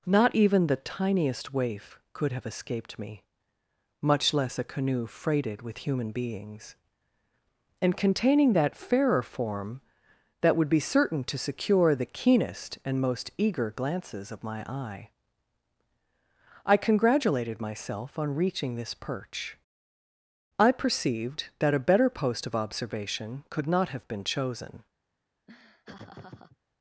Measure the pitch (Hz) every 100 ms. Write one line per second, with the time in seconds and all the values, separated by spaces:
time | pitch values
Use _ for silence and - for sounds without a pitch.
0 | - 202 240 220 202 196 165 135 - -
1 | 190 196 147 123 - 135 123 104 - -
2 | _ - 147 123 113 - - 117 - -
3 | 110 107 _ _ _ _ _ _ _ _
4 | 147 143 - 147 131 - - - 135 127
5 | 113 - - 151 123 104 117 - - 131
6 | 110 120 123 101 104 107 - - _ _
7 | _ _ _ _ _ _ _ _ 185 180
8 | 196 190 247 285 277 185 147 - - 247
9 | 277 151 - - 113 101 101 127 _ _
10 | _ _ _ _ 165 160 151 156 - 277
11 | 294 151 127 143 - - - 196 170 135
12 | 123 - 254 247 104 - - - 135 131
13 | 131 123 - - 214 160 110 107 135 180
14 | - 104 98 110 110 110 - 131 120 98
15 | 113 _ _ _ _ _ _ _ _ _
16 | _ _ _ _ _ - - 202 - 214
17 | 226 285 233 131 117 110 107 107 - 104
18 | 127 - 147 143 185 - 135 117 117 -
19 | - 110 - - - - _ _ _ _
20 | _ _ _ _ _ - 220 254 262 -
21 | 151 113 117 151 - _ 147 139 127 196
22 | 262 - 131 117 123 113 107 - 117 110
23 | 101 - 110 135 - - 147 180 190 135
24 | _ 104 98 - 131 117 - - _ _
25 | _ _ _ _ _ - - _ - 196
26 | - - 196 - - _ _ _